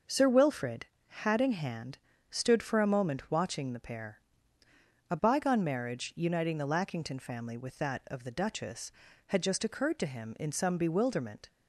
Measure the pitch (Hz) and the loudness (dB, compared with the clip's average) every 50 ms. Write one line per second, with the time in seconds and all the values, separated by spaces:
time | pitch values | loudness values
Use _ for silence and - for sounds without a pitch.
0 | _ - - - 269 269 240 254 277 302 - - - 123 117 117 - _ _ _ | _ -6 4 4 6 8 8 8 8 6 4 0 -6 -6 -6 -8 -12 _ _ _
1 | _ _ - - - 214 214 226 262 277 226 175 151 131 117 113 120 127 135 _ | _ _ -16 -4 0 0 2 2 2 0 0 -2 -4 -4 -4 -6 -10 -12 -14 _
2 | _ _ _ _ _ _ - - - - 233 220 - - - 220 208 208 202 202 | _ _ _ _ _ _ -6 -2 4 4 4 4 4 0 2 2 4 4 4 2
3 | 202 165 135 131 - - 160 156 180 - - - 139 131 120 120 - - 120 113 | 2 0 -2 -4 -4 0 0 0 0 0 -2 -4 -4 -4 -6 -8 -10 -10 -10 -10
4 | 110 107 107 _ _ _ _ _ _ _ _ _ _ _ - - _ _ _ _ | -10 -12 -14 _ _ _ _ _ _ _ _ _ _ _ -20 -20 _ _ _ _
5 | _ _ 175 156 - 220 262 294 - 277 254 220 185 151 135 123 120 120 123 123 | _ _ -2 4 4 4 4 4 4 4 4 4 4 2 0 0 -2 -4 -6 -6
6 | - - - 156 170 170 175 170 165 165 160 151 143 139 151 170 190 - - 170 | -8 -10 -4 -2 0 0 2 2 0 0 0 -2 0 0 0 0 0 -2 -4 -6
7 | 151 - 139 131 - - 123 117 117 117 117 120 127 131 - - 160 143 127 - | -6 -6 -8 -8 -8 -8 -8 -6 -6 -8 -8 -8 -10 -10 -6 -4 -4 -2 -2 -6
8 | _ - 143 127 120 131 117 - 185 220 - - 120 98 104 - - - _ - | _ -10 -10 -8 -8 -8 -4 -2 -2 -2 -4 -6 -8 -8 -8 -10 -14 -14 _ -20
9 | - - - _ _ - - 190 170 196 185 - - 220 - - 262 311 330 - | -20 -20 -20 _ _ -2 -2 0 2 0 -2 0 -2 -4 -4 -2 -2 -2 0 -2
10 | 190 147 131 117 110 110 110 - 156 151 - - 190 180 180 170 170 165 160 190 | -4 -4 -4 -8 -8 -8 -8 -6 -6 -4 -2 -2 0 0 0 2 0 0 2 2
11 | 233 262 233 170 123 107 107 - - - _ _ _ | 0 2 0 -2 -4 -4 -10 -14 -20 -20 _ _ _